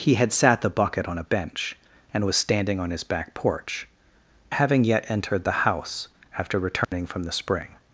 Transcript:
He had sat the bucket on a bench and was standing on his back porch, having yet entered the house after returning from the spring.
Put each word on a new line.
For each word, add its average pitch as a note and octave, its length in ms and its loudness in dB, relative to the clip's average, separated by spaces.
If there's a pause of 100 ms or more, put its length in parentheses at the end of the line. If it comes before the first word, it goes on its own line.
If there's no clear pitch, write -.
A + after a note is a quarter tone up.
He C#3+ 140 4
had A2+ 180 2
sat B2 280 6
the G#2 100 0
bucket G2 360 0
on F2 120 -6
a E2 40 -8
bench - 540 -4 (340)
and G#2 140 -2
was F#2+ 100 0
standing G#2 440 0
on F2 100 -2
his E2+ 140 -4
back - 320 -4
porch, - 520 -4 (640)
having C#3 320 4
yet A2 240 2
entered G2+ 340 -2
the - 240 0
house - 400 -2 (320)
after F#2+ 220 -2
returning F2+ 460 -2
from F2+ 180 -6
the D#2 80 -8
spring. - 420 -4 (180)